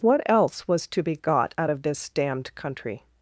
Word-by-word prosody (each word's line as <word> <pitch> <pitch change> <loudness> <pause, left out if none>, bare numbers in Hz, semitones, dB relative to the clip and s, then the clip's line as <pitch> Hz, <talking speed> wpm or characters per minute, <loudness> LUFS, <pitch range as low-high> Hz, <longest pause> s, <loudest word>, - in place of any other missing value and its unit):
"What 250 +6 +6
else 220 -2 +3
was 170 -2 +1
to 185 - -1
be 165 -2 -2
got 155 +1 +1
out 160 -2 +1
of 145 -2 -2
this 145 -2 -3
damned 130 -2 -2
country?" 135 - -8
160 Hz, 205 wpm, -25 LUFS, 140-185 Hz, -, What